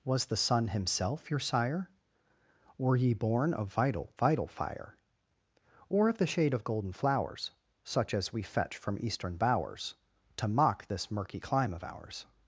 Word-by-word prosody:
Was 130 -2 +1
the 110 - -2
sun 115 +4 +4
himself 100 - -1
your 145 -2 0
sire? 135 +9 0 0.9
Were 130 0 +4
ye 125 -1 +4
born 120 +8 +2
of 105 -9 -4
vital 120 +7 0
vital - - +3
fire? - - -8 0.9
Or 205 +4 +5
of 225 - -1
the 190 - +3
shade 150 -4 +2
of 115 - -3
golden 110 -5 -3
flowers, 140 +7 0 0.3
Such - - 0
as 95 -3 -1
we 115 - -2
fetch 95 - -2
from 100 -1 -4
Eastern 95 -6 -4
bowers, 85 - 0 0.4
To 110 - -1
mock 105 - +3
this - - -5
murky 100 -2 -5
clime 135 -9 +1
of 85 - -12
ours? - - -11
120 Hz, 165 wpm, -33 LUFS, 105-140 Hz, 0.9 s, Or